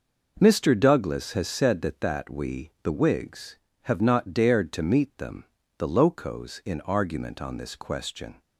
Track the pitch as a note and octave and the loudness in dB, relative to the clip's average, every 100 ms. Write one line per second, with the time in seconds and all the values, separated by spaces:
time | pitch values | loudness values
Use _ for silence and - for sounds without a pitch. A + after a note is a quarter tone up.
0 | _ _ _ - G3+ G#3+ D#3+ A2 C3 C#3+ | _ _ _ 6 6 6 2 6 6 4
1 | F#2 C#2+ - G2 - - C3 F#2 D#2+ - | 2 -4 -4 -6 -6 0 2 2 -4 -4
2 | F#2 D2 - C#2 C#2 C2 E2+ _ - D2+ | -4 -4 -6 -8 -6 -6 -12 _ -6 0
3 | D3+ D2+ A#1 - - - _ _ - F#2 | 0 0 -6 -16 -20 -20 _ _ -4 2
4 | A2+ B2 - E2 A#2 A#2+ D#2+ - D#2+ C3 | 2 2 0 2 4 2 0 -4 0 0
5 | C#3 - B1 G1+ - _ _ _ D2 F2+ | 0 -8 -12 -12 -18 _ _ _ -2 2
6 | E3 - - A#1 A#1+ - - D#2 - G2+ | 2 2 -10 -10 -12 -12 -8 -8 -2 -2
7 | F#2+ D2+ A#1 - C#2 A#1+ B1 - - C#2 | -2 -6 -8 -8 -10 -10 -12 -14 -8 -8
8 | - - A#1 - _ | -8 -12 -16 -16 _